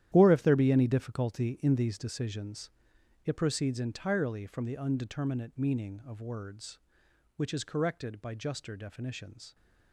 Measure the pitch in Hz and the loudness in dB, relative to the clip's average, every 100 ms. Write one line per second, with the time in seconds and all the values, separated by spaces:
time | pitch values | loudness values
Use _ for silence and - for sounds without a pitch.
0 | _ - 196 160 160 139 135 135 123 127 | _ 8 8 8 6 6 6 6 4 2
1 | - 123 120 - 120 135 143 127 120 104 | -2 -4 -4 -2 -4 0 2 4 2 -2
2 | 117 - 117 104 101 104 - _ _ _ | -8 -6 -6 -6 -10 -12 -16 _ _ _
3 | _ _ - - 156 - 139 123 120 - | _ _ -6 0 0 0 -2 -2 -6 -4
4 | 190 202 131 110 101 - 120 135 139 131 | -2 0 0 -4 -8 -6 -6 -4 -2 -2
5 | 120 - 139 127 117 - 139 127 104 101 | -2 -4 -4 -4 -6 -4 -2 -2 -4 -10
6 | 131 107 117 113 98 104 - - _ _ | -12 -12 -10 -8 -10 -14 -18 -18 _ _
7 | _ _ _ - 147 147 - 151 165 - | _ _ _ -6 -4 -4 -4 -2 -2 -4
8 | 120 107 117 113 147 135 - 104 101 - | -12 -10 -12 -8 -8 -8 -12 -12 -12 -8
9 | 127 123 98 113 - _ _ _ _ | -8 -8 -14 -18 -20 _ _ _ _